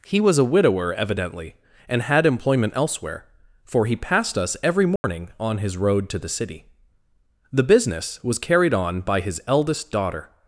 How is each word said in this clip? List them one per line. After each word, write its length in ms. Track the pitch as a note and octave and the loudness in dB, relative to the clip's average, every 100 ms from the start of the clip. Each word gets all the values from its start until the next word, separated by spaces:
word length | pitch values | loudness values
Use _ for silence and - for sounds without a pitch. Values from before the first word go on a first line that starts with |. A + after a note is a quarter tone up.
He 140 | - G3+ | -2 4
was 180 | G#3+ D3+ | 6 6
a 80 | |
widower 480 | B2 F3+ D#3 F#2 F2 | 4 6 4 4 -2
evidently, 600 | E2+ G#2 G2+ F2+ E2+ D#2+ _ _ _ - | -2 -2 -2 -4 -8 -14 _ _ _ -4
and 160 | A#2+ | -4
had 220 | A2+ D3 | 2 2
employment 480 | D#3+ A#2+ C3+ C3 G#2+ | 4 2 0 2 0
elsewhere, 520 | B2+ D#3 - D#2+ D#2+ _ _ _ _ | -2 -4 -4 -8 -12 _ _ _ _
for 200 | - B2 | -2 0
he 100 | A2 | 0
passed 420 | A#2 - F#3+ A#3 G#2 | -2 -2 -2 -2 -4
us 200 | F2+ - | -4 -2
every 220 | D#3+ F3+ | -2 2
morning 460 | F#3 G3 - E2+ E2+ - | 0 0 -4 -6 -12 -8
on 180 | A2 G#2+ | -4 -4
his 180 | G#2 F2+ | -4 -2
road 320 | G2+ G2+ G2 | 0 0 -2
to 100 | F#2 | -8
the 100 | F#2+ | -8
City. 380 | - A2+ D#2 - _ _ _ _ _ _ _ _ | -8 -8 -10 -20 _ _ _ _ _ _ _ _
The 120 | C3+ | 0
business 600 | B2+ A3+ E3+ E2 - - | 4 4 4 -6 -10 -8
was 160 | B2 A#2 | -4 -4
carried 340 | - F3 F3 | 0 2 4
on 280 | G#2+ F2 F2+ | 2 0 -4
by 200 | F2+ G2 | -2 -2
his 200 | F#2 D#2+ - | -2 -8 0
eldest 440 | C#3 D3+ D3+ - | 0 0 -4 -4
daughter. 380 | G#2+ F#2+ E2+ - _ | -4 -4 -6 -14 _